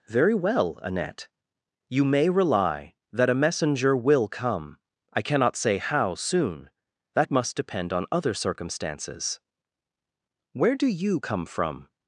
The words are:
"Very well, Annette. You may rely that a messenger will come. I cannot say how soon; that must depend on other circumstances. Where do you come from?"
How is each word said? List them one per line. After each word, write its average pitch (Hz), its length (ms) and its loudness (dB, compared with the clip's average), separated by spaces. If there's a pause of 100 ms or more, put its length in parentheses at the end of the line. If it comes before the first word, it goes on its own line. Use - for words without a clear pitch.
"Very 147 280 2
well, 165 460 0
Annette. - 460 -4 (600)
You 135 180 2
may 139 240 2
rely 101 680 0 (160)
that 123 180 4
a 123 60 2
messenger 139 600 2
will 127 320 2
come. 95 500 -6 (360)
I 107 80 0
cannot 135 340 2
say 104 220 0
how 107 380 -2
soon; 92 560 -2 (420)
that 147 160 2
must 127 260 0
depend 92 380 -4
on 90 180 -2
other 156 220 -2
circumstances. - 1040 -6 (1120)
Where 190 220 2
do 269 120 0
you 190 320 0
come 95 280 -2
from?" 82 440 -4 (180)